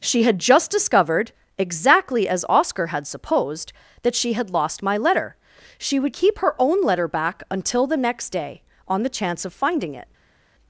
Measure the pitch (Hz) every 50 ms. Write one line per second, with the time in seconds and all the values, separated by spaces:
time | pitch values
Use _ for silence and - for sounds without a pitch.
0 | - - - 240 226 247 214 175 - - 262 330 - - - 415 - - - 202
1 | 170 147 160 180 220 - _ _ _ _ _ - 190 180 175 156 165 262 302 381
2 | 370 - 262 233 196 - 185 175 - - 180 254 349 - - - 170 170 170 151
3 | 151 - - - - - 320 277 160 139 151 165 - - - - - _ _ -
4 | - 240 233 - - 240 220 208 202 190 180 165 151 160 - - 196 196 202 208
5 | 233 320 381 - 113 101 - _ _ _ _ - - - - _ - - 277 269
6 | 254 277 - - 359 403 427 - - - - - 254 277 349 403 370 233 185 170
7 | 170 156 - 160 156 170 - - - _ 202 190 175 - - 247 262 262 320 277
8 | 247 233 247 240 - - - 175 147 135 120 - _ _ _ _ _ - 190 190
9 | 226 262 - - 214 175 175 - - 185 - - 269 277 359 302 185 151 139 123
10 | - _ _ _ _ _ _ _ _ _ _ _ _